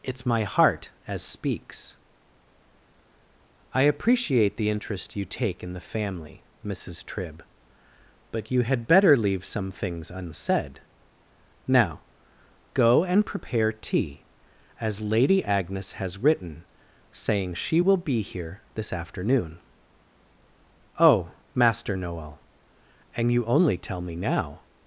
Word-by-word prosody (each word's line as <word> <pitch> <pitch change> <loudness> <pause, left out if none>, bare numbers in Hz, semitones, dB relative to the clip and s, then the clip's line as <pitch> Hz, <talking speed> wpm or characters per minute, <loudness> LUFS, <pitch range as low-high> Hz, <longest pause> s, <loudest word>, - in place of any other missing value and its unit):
It's 130 0 -5
my 115 -3 +2
heart 95 - +3 0.2
as - - -4
speaks." - - -5 1.7
"I 130 - +3
appreciate 145 - +3
the 105 -2 +1
interest 105 -2 -5
you 100 -1 -3
take 95 0 -3
in 90 0 -7
the 90 -2 -10
family, 95 -9 -6 0.2
Missus - - -6
Tribb, - - -8 0.9
but 110 -1 -5
you 125 -1 +3
had 120 -1 -1
better 185 -3 +8
leave 100 -6 0
some 95 -2 -3
things 85 -4 -5
unsaid. 90 -2 -2 0.9
Now, 120 - +3 0.7
go 120 +7 +5
and 190 +3 +3
prepare 115 - -1
tea, 110 -10 -3 0.5
as 110 -2 -2
Lady 120 - +3
Agnes 95 -1 -1
has 95 -1 -5
written 90 - 0 0.5
saying 95 -4 0
she 160 - +1
will 190 +2 +5
be 140 -11 -1
here 95 -1 -9
this 110 -3 -4
afternoon." 90 +1 -2 1.4
"Oh, - - +5 0.2
Master 115 -5 +3
Noel, 85 -4 -8 0.7
and 120 +1 +2
you 120 0 +2
only 140 - +4
tell 90 +1 -6
me 85 -2 -7
now. 85 - -2
105 Hz, 120 wpm, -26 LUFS, 90-125 Hz, 1.7 s, better